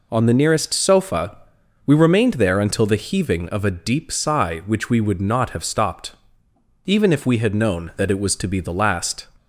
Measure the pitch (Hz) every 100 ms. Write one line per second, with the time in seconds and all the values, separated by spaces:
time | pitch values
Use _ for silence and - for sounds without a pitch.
0 | _ 113 113 123 151 160 - - - 190
1 | 190 82 87 - - _ _ _ - 147
2 | 165 185 254 147 92 95 104 - 107 107
3 | - 190 160 85 87 107 101 87 - 139
4 | - - 156 151 90 82 95 107 - 120
5 | 104 92 98 123 120 87 - - 104 -
6 | - - _ _ _ _ _ _ - 208
7 | 208 147 127 117 113 104 110 85 82 -
8 | 98 98 98 - 104 92 85 87 107 87
9 | - - - _